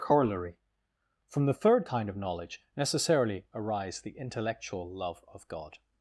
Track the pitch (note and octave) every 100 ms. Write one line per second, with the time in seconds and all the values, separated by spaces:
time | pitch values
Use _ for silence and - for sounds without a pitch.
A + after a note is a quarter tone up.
0 | - D3 A#2+ F#2+ F2 - _ _ _ _
1 | _ _ _ - C#3 C3 G#3+ A#3+ - A#2+
2 | G#2 F#2+ F#2+ F2 E2+ - _ - C#3 D#3+
3 | - D#3 A2+ G2 - A2 G#2+ G#2 F#2+ -
4 | G#2+ - B2+ A#2 A2 A2 - F#2+ F2 F#2+
5 | F2+ E2+ - G2 - E2+ D#2 - _ _